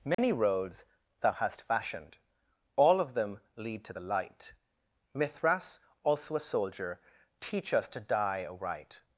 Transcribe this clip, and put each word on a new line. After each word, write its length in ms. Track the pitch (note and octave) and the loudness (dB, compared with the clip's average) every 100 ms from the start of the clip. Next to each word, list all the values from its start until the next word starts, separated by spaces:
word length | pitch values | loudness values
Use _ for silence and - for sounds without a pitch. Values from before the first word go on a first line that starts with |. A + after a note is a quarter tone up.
Many 280 | C#3 F3+ B3 | 0 2 2
roads 520 | C#3 G#2 F#2+ F#2+ F#2 - _ _ _ | 4 4 4 -2 -10 -20 _ _ _
Thou 120 | A2+ | 0
hast 280 | G2 G#2+ - | 2 -4 -4
fashioned: 560 | - A2+ - E2 D2+ - _ _ _ _ _ | -2 -2 0 -10 -12 -20 _ _ _ _ _
all 240 | - D3 F#3 | 6 6 6
of 140 | D3 | 2
them 260 | A#2+ G#2 G2 _ | 0 -2 -4 _
lead 300 | - A2 A2 | -8 -6 -6
to 80 | - | -8
the 80 | F#2 | -10
Light! 540 | F2+ G2 F2+ - - - _ _ _ _ _ | -2 -2 -2 -12 -20 -20 _ _ _ _ _
Mithras, 680 | C3+ C#3+ - E3 F3+ - - _ _ | -4 -4 0 0 0 -2 -14 _ _
also 340 | D3 D3 - D#3 | 0 0 -2 -6
a 20 | |
soldier, 640 | - A#2 G2 - F2+ F2+ _ _ _ _ | -2 0 0 -4 -8 -8 _ _ _ _
teach 320 | - G3+ - | -6 -6 0
us 160 | A#2+ - | 0 0
to 100 | B2+ | -12
die 460 | G#2 A2 G#2 F#2+ | -2 0 0 -2
aright! 560 | E2 F#2 F#2 D#2 - - _ | -6 -6 -6 -6 -10 -20 _